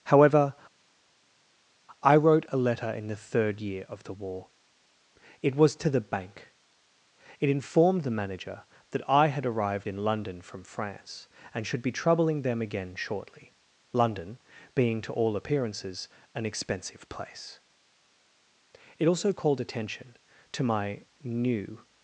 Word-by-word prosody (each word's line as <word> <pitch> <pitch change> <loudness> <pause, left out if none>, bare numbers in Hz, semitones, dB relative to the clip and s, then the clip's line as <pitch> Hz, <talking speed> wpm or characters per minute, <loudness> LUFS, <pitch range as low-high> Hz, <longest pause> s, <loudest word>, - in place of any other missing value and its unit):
However, 145 -1 +8 1.5
I 140 +2 +9
wrote 160 +1 +7
a 135 - -1
letter 120 -2 0
in 110 -1 -7
the 110 - -5
third 110 -1 -1
year 95 -2 -7
of - - -14
the - - -11
war; 95 -2 -10 0.9
it 140 - +1
was 150 0 +6
to 160 - 0
the 135 -3 +2
bank. 100 -2 -8 0.9
It 150 - +1
informed 165 +6 +4
the 120 -6 -3
Manager 95 -3 -7 0.3
that - - -5
I 145 +3 +7
had 140 -2 -3
arrived 105 -3 -2
in 100 -1 -6
London 105 -4 -3
from 95 +1 -16
France 105 -2 -10 0.3
and 115 -3 -5
should 120 - -3
be 130 - -1
troubling 160 -1 +2
them 120 -3 -1
again 100 -4 -6
shortly, - - -8 0.4
London 115 -1 0 0.4
being 115 -4 +2
to - - -8
all 110 -2 +1
appearances 105 -6 -4 0.3
an 115 - -5
expensive 105 - -6
place. - - -12 1.4
It 160 0 +4
also 185 +3 +2
called 145 -6 +1
attention 120 +1 -7 0.4
to 145 - -2
my 105 -4 -2 0.2
new 115 -3 -3
115 Hz, 140 wpm, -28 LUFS, 105-140 Hz, 1.5 s, I